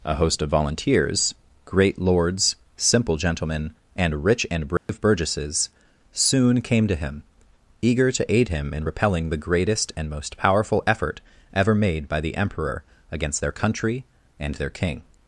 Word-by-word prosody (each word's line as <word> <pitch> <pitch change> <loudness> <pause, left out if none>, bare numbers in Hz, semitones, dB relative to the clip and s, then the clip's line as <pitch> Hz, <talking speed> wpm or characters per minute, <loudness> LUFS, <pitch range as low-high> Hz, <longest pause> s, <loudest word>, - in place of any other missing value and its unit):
A 75 - -2
host 80 0 +1
of 75 - -2
volunteers, 75 0 +2 0.3
great 95 +1 +2
lords, 90 +1 +3 0.2
simple 115 -9 +3
gentlemen, 80 -2 -3 0.2
and 75 -5 -1
rich - - +3
and 85 -3 -3
brave - - -4
burgesses, 80 -7 +1 0.4
soon 125 -2 +4
came 115 -2 +2
to 95 - 0
him, 75 -1 -8 0.6
"eager 125 +3 +3
to 125 - -1
aid 120 +2 +5
him 75 -4 -5
in 75 +1 -6
repelling 80 0 -1
the 80 -2 -5
greatest 90 +5 +1
and 80 -1 -6
most 75 0 -9
powerful - - +2
effort - - 0 0.3
ever 100 +3 +3
made 90 -9 0
by 75 - -1
the 80 0 -5
emperor 100 +1 -3 0.3
against 75 -2 -3
their 70 - -2
country 115 +4 -2 0.4
and 75 -1 -6
their - - -5
king." - - -5
85 Hz, 155 wpm, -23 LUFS, 75-105 Hz, 0.6 s, aid